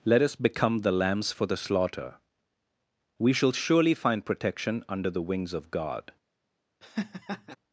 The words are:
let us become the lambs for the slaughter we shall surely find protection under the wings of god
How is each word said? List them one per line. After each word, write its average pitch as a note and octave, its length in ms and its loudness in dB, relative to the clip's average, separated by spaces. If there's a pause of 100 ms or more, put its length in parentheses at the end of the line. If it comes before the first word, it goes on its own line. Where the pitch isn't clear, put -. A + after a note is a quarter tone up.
let A#2+ 200 6
us C#3+ 120 -2
become A2+ 440 0
the G2+ 120 2
lambs F#2 400 0
for - 140 -2
the F#2+ 100 -2
slaughter F#2 600 -2 (1040)
we A#2+ 140 4
shall B2+ 180 2
surely E3 420 2
find A2+ 320 0
protection - 640 -4
under F#2+ 220 -2
the F2+ 100 -2
wings F2+ 320 -4
of D#2+ 160 -8
god D2+ 420 -6 (1600)